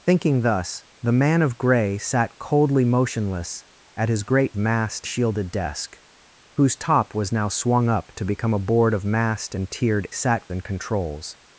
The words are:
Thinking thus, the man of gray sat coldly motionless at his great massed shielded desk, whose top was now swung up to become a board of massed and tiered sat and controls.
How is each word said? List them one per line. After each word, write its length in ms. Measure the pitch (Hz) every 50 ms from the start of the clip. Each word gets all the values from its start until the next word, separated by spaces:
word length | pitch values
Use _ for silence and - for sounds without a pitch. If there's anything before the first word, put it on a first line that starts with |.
| _
Thinking 360 | - 180 170 - 160 139 127
thus, 440 | 113 120 107 92 87 - - - - - - - -
the 80 | 117
man 300 | 117 127 139 147 160 170
of 160 | 160 139 120
gray 400 | - - 127 127 120 107 98 98
sat 420 | 104 - - - 123 117 - - -
coldly 460 | - - 147 147 151 143 139 135 127
motionless 800 | 120 123 123 131 120 - 120 107 98 95 87 85 - - - - _ - _ - - _
at 140 | - 110 110
his 140 | 117 101 101
great 340 | - 131 135 135 - -
massed 500 | 101 104 113 113 113 113 107 - -
shielded 480 | - - - 123 120 113 104 104 98 90
desk, 520 | - 101 87 78 76 - - - - - - - - - - - _ _ _ _ _
whose 220 | - 143 131 -
top 380 | - - - 156 131 107 - -
was 180 | 107 104 92
now 160 | 117 110 107 101
swung 400 | - - - 123 123 123 120 117
up 240 | 113 95 - - -
to 80 | - 101
become 280 | 92 104 - - 113
a 60 | 110 101
board 340 | 95 92 113 117 117 113
of 120 | 110 98 98
massed 500 | 101 107 113 117 113 110 - - - -
and 160 | 95 95 -
tiered 360 | - - 127 113 107 104 95 -
sat 420 | - - - 127 117 104 - -
and 120 | 90 92 -
controls. 760 | - 98 92 - - 113 101 90 78 73 76 78 - - _ _ _ _